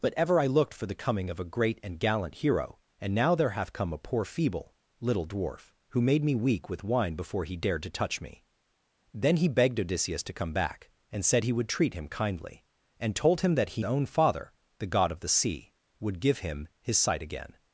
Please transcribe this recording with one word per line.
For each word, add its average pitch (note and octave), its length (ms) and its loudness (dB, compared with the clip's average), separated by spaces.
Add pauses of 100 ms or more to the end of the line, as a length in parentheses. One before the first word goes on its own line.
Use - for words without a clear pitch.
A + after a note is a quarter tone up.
But - 160 -2
ever E3+ 220 4
I C#3 80 2
looked C3+ 260 2
for - 140 -6
the F#2+ 140 -8
coming G2 280 0
of E2+ 100 -6
a F2+ 60 -4
great A2+ 380 0
and F2+ 160 -10
gallant G#2+ 360 0
hero, G#2+ 440 0 (200)
and G2+ 140 -2
now C3+ 220 4
there D3+ 160 2
hath G2 200 -6
come F2 220 -4
a D2+ 60 -6
poor A2 260 -2
feeble, - 480 -2 (260)
little G#2 280 0
dwarf, F2+ 460 -6 (160)
who B2 120 2
made C#3 220 4
me D3 100 2
weak A#2 360 0
with F#2 140 -6
wine G2+ 320 0
before F2 300 -4
he F2 100 -6
dared E2+ 280 -2
to - 60 -8
touch - 300 -4
me." - 240 -16 (720)
Then C#3 240 2
he E3 100 4
begged B2 320 4
Odysseus F2 440 -2
to - 100 -10
come E2 200 -4
back, E2+ 360 -4 (220)
and G2+ 120 -4
said A#2+ 200 2
he A#2+ 100 0
would A#2 160 0
treat - 240 0
him D#2+ 140 -8
kindly, - 580 -4 (340)
and A2 160 -2
told E3+ 260 4
him F3 140 4
that A2+ 160 2
he A2 120 -2
own C3 220 0
father, D3 460 0 (260)
the G#2+ 80 -6
god F#2 240 2
of E2 100 -8
the - 80 -6
sea, D#2+ 440 -2 (260)
would G2+ 220 -4
give C3+ 200 2
him D2+ 280 -6 (120)
his - 180 -2
sight - 240 0
again. D2 340 -10 (180)